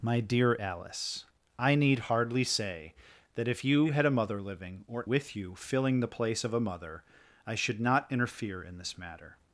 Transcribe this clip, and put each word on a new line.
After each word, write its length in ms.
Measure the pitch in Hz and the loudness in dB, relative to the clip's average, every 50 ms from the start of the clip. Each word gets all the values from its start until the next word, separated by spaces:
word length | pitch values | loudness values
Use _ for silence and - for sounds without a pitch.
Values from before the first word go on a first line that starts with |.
| - | 2
"My 160 | 117 120 120 | 2 2 2
dear 380 | 113 101 120 120 123 120 117 113 | 2 2 4 6 6 6 4 2
Alice, 640 | 104 95 90 87 95 95 - - - - - - - _ _ _ _ _ _ - | 0 -4 -4 -6 -8 -12 -10 -8 -8 -8 -8 -10 -12 _ _ _ _ _ _ 0
I 160 | 123 139 143 | 2 4 4
need 240 | 147 143 139 135 117 | 6 6 4 4 2
hardly 440 | 113 - 117 113 120 117 120 127 123 | 2 0 2 2 2 2 2 0 2
say 520 | - - - 107 98 87 82 76 78 _ - - - - - _ _ _ | 2 0 -2 -2 -4 -6 -8 -12 -16 _ -20 -20 -20 -20 -20 _ _ _
that 120 | - 117 | -4 -2
if 180 | 120 123 - - | -2 -2 -2 2
you 280 | 135 143 147 151 160 | 2 4 4 4 4
had 140 | 143 147 147 | 4 4 4
a 40 | 147 | 4
mother 300 | 135 120 110 98 104 101 | 4 4 2 0 -2 -6
living, 440 | 98 98 98 87 92 90 92 95 104 - | -6 -8 -8 -8 -10 -12 -12 -12 -12 -8
or 180 | 117 120 - | -8 -8 -2
with 300 | 101 123 139 139 - - | 0 0 0 0 -2 -8
you 180 | 107 95 90 92 | -8 -8 -8 -10
filling 460 | - - - - 131 135 131 131 127 | -12 -6 -2 0 2 2 4 2 2
the 60 | 120 | 2
place 360 | 113 - - 117 110 113 - | 0 -2 -2 -2 0 0 -2
of 100 | - 117 | -2 -2
a 60 | 110 120 | 0 0
mother, 440 | 117 104 90 82 85 80 78 82 _ _ - - - - _ _ _ | 0 0 -4 -6 -8 -12 -12 -14 _ _ -20 -20 -20 -20 _ _ _
I 80 | - 110 | -8 -4
should 240 | 104 - - 113 104 | -4 -2 -4 -2 0
not 320 | 117 123 131 143 143 - | 2 4 4 4 2 0
interfere 500 | 135 123 123 - - - 117 104 95 92 | 0 0 0 -2 -2 -8 -8 -6 -6 -8
in 160 | 85 87 87 | -10 -12 -14
this 220 | 90 85 - - - | -10 -10 -12 -10 -10
matter." 380 | 90 87 82 82 80 80 - _ _ _ | -12 -12 -12 -14 -18 -20 -20 _ _ _